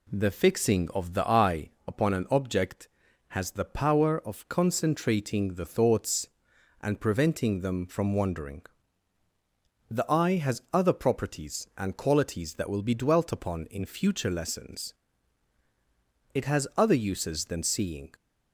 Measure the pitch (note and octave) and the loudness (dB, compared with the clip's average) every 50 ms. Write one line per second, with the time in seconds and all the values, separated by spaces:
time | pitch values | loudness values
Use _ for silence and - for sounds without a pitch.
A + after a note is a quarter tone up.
0 | _ - - G2+ G#2+ G2+ F#2+ - - F#3+ F#3+ - - - G#2 F2+ F2 D#2+ - G2 | _ -6 -2 0 0 0 0 4 2 2 2 2 0 2 2 2 2 0 -4 -6
1 | F2+ F2 F2 F#2+ - - A2+ A#2 G#2+ F#2+ E2+ D#2 C#2+ - _ _ _ - - - | -6 -2 -2 -2 0 4 4 4 4 4 2 -2 -6 -12 _ _ _ -14 -4 0
2 | A2 G2+ G2 F#2 F#2 - C3+ C#3 C3+ A#2 - G2 F#2+ - - _ - _ _ _ | 0 2 2 0 0 0 0 0 0 0 0 0 0 0 -4 _ -20 _ _ _
3 | _ _ _ _ _ _ - F#2+ F#2 - _ F#2+ F#2 - _ - C3+ D3+ D3+ D3+ | _ _ _ _ _ _ -6 -4 -4 -4 _ -6 -8 -6 _ -2 0 2 4 4
4 | D3+ D#3 D#3 - - A2 G2+ - - _ - F3 F3+ F3+ F3 - - D#3+ D3 - | 4 2 0 -2 -4 -8 -12 -12 -12 _ 0 2 2 2 2 2 0 0 0 0
5 | - B2+ A2+ G#2 G2+ - - G#2 G2+ F#2+ F2+ E2+ E2+ - - - A2+ A#2 A2+ G#2 | 2 2 2 2 0 0 -2 0 0 0 -2 -6 -8 -4 2 2 4 4 4 2
6 | - - - - - _ _ _ _ _ _ _ _ _ _ _ - G#2 G2+ - | 0 -2 -4 -4 -4 _ _ _ _ _ _ _ _ _ _ _ -4 -4 -4 0
7 | - A2 G2+ A2 D3 E3 D#3 - C3 A2 G2+ F#2 F#2 F#2+ F#2 F#2 F2+ F#2 - - | 0 0 2 4 2 2 2 2 0 0 0 0 -2 -2 -2 -2 -4 -4 -4 -2
8 | G2+ G2+ G2+ G2+ G2+ F#2+ F2 E2 D2 C#2 C#2+ D2+ _ - _ _ _ _ _ _ | 0 2 2 2 2 0 0 -4 -6 -10 -10 -14 _ -20 _ _ _ _ _ _
9 | _ _ _ _ _ _ _ _ _ _ _ _ _ _ _ _ _ _ A2+ A#2 | _ _ _ _ _ _ _ _ _ _ _ _ _ _ _ _ _ _ -4 -4
10 | - - D3 D#3+ E3+ F3 F#3+ F3+ D3 C3+ A#2+ - _ _ - F3+ F#3 F3+ - - | 0 2 2 2 4 2 2 0 0 0 -2 -2 _ _ 0 4 4 4 2 4
11 | - C3 A2 - G#2 - - - D#2 C#2+ - - - _ _ - G2 F#2+ F2+ - | 2 0 2 2 -4 -8 -6 -12 -12 -10 -10 -12 -12 _ _ -6 -6 -6 -4 -2
12 | - C#3 D3 D3 C3+ - - - E2+ D#2 - - E2 E2 G2+ G2+ G2+ A2 A#2+ A2+ | 2 4 4 4 2 0 -4 -8 -8 -8 -6 -6 -4 -4 -2 -2 0 -2 -2 0
13 | B2+ C#3 D#3+ E3+ E3 - - - - F#2 E2+ E2 D#2+ - - G2+ F#2+ - - - | 2 2 2 2 2 -2 -6 -6 -6 -6 -6 -6 -8 -8 -8 -8 -8 -8 -6 -2
14 | - G3+ F#3+ - - G2+ F2 E2+ E2 - - - - - - - - - _ _ | 0 0 0 0 -2 -2 -2 -2 -4 -6 -8 -10 -12 -14 -14 -12 -12 -14 _ _
15 | _ _ _ _ _ _ _ _ _ _ _ _ _ _ _ _ _ _ _ _ | _ _ _ _ _ _ _ _ _ _ _ _ _ _ _ _ _ _ _ _
16 | _ _ _ _ _ _ _ C3+ B2 C3+ D3 C#3+ C3 - _ - A3 A3 F3+ B2+ | _ _ _ _ _ _ _ -4 0 2 0 0 0 0 _ 2 4 6 6 4
17 | G#2+ G2 F#2 - - E2+ D#2+ D#2 - - F2 E2 D#2+ - - - G#2 F2 D#2 C#2+ | 4 0 0 0 -2 -4 -4 -6 -4 -4 -4 -2 -2 -2 0 0 -2 -2 -4 -8
18 | C#2 - - _ _ _ _ _ _ _ | -12 -16 -20 _ _ _ _ _ _ _